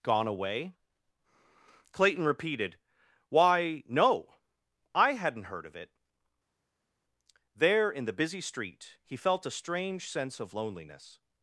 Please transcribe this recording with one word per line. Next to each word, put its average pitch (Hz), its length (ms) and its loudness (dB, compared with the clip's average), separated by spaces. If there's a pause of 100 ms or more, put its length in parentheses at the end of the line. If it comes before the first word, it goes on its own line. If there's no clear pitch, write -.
"Gone 110 220 2
away?" 107 480 -6 (1160)
Clayton 185 340 4
repeated. 139 540 -2 (500)
"Why, 170 560 4
no. 165 480 2 (640)
I 240 180 4
hadn't 123 380 -6
heard 82 160 -12
of 78 80 -20
it." 87 180 -14 (1600)
There 202 360 2
in 131 140 -6
the 107 140 -4
busy 160 220 -2
street - 640 -12
he 135 100 -12
felt 185 300 0
a 127 60 -4
strange 180 580 -8
sense 131 300 -8
of 98 160 -10
loneliness. 87 680 -10 (240)